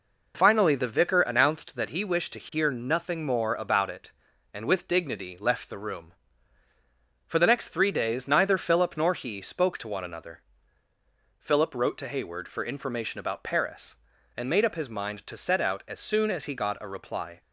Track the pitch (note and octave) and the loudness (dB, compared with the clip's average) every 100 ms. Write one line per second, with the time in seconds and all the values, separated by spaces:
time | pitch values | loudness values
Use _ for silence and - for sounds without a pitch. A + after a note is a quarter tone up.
0 | _ _ _ - F#3+ A3 F3+ C3+ B2 B2 | _ _ _ 4 6 8 4 4 0 2
1 | F3 F#3 - A#2+ C#3 D#3 - B2+ G#2+ C#3+ | 2 2 4 6 4 4 -8 -4 -4 -2
2 | G3+ F3 - - - D#3 D#3 B2 B2 E3 | 0 -2 -2 -10 -6 0 0 -2 -2 -2
3 | - E3 D3+ A#2+ A2 A#2 G#2+ G#2 F#2+ F#2 | -2 -4 0 2 2 0 2 2 2 -6
4 | - _ _ _ _ G#2 A2+ - - F3+ | -14 _ _ _ _ -6 0 0 2 0
5 | D#3+ G#2 F#2 F2+ G#2+ A#2+ - G#2 G#2 F#2 | 0 -6 -6 -2 0 0 -4 -8 -6 -8
6 | E2 _ _ _ _ _ _ _ _ _ | -12 _ _ _ _ _ _ _ _ _
7 | _ _ _ E3 F3+ A#3+ - D#3+ G3 D3 | _ _ _ 2 4 2 0 0 0 2
8 | A2+ A#2+ C3+ D3 F#3+ F#3+ - E3+ F3+ - | 0 -2 2 2 4 0 2 2 2 2
9 | E3 F3 B2+ G2+ - - F#3 - A2 G2+ | 0 0 -6 -8 -8 0 0 0 -6 -4
10 | F2+ E2+ E2 E2 _ _ _ _ _ _ | -4 -8 -12 -16 _ _ _ _ _ _
11 | _ _ _ _ - D3 D#3 B2+ B2+ - | _ _ _ _ 0 2 2 0 -2 -2
12 | C3 C3+ F#2 F2 F2+ - A2 C#3 C3+ A#2+ | -6 -6 -6 -8 -8 -6 -4 -4 -4 -4
13 | A2 G#2+ G2 F#2+ - E3+ G#2+ - - - | -4 -4 -4 -4 -2 -2 -2 -6 -16 -16
14 | _ _ _ - B2 F3 A3 E3+ C3 G#2+ | _ _ _ -6 0 2 2 -2 -6 -4
15 | G2+ G#2 - A2+ - F#3 G#2+ G2 - G#2 | -6 -6 -12 -8 0 2 2 -2 -6 -10
16 | - G#3+ G#3+ F#3 - B2+ G#2 G#2 G#2 F#2+ | -2 0 2 -2 -6 -2 -2 -4 -6 -10
17 | - G2+ E2+ E2+ _ | -6 -6 -6 -12 _